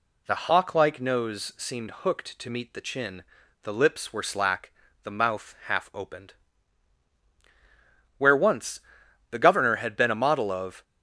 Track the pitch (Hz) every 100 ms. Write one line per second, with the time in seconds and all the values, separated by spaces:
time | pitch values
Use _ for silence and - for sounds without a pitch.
0 | _ _ - 101 - 170 180 165 151 139
1 | 127 127 113 104 - - - 123 110 -
2 | 190 - - - 123 120 120 - - 131
3 | 113 92 - - _ _ - 104 147 -
4 | - 107 - 101 98 92 - _ _ _
5 | 107 101 117 107 - - - 98 - -
6 | 95 92 98 _ _ _ _ _ _ _
7 | _ _ _ _ _ _ _ _ _ _
8 | _ _ 139 139 202 135 - - _ -
9 | _ _ _ 117 160 185 123 110 117 107
10 | 117 110 135 151 104 92 92 - _ _